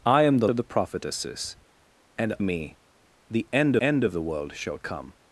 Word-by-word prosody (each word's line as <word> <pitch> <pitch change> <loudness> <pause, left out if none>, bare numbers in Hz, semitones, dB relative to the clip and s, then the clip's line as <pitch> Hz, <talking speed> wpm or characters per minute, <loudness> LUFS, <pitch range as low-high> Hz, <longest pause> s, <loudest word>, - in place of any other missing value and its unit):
I 140 +5 +8
am 140 -4 +6
the 110 - +4
of 125 - +1
the 120 - +1
prophetesses; 120 - -4 0.6
and 110 -1 -1
me 85 -7 -3 0.5
the 115 0 -2
end 140 -2 +5
end 140 -2 +3
of 90 - +1
the 85 -1 -3
world 75 -3 -5
shall - - -6
come." - - -9
115 Hz, 180 wpm, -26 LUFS, 85-135 Hz, 0.6 s, I